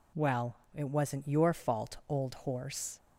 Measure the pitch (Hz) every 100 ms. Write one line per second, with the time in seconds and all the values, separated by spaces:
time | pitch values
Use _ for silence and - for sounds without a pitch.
0 | _ 156 151 160 123 - _ 160 143 147
1 | 143 139 143 147 165 165 - 110 - -
2 | - 143 131 - - 123 135 - - -
3 | _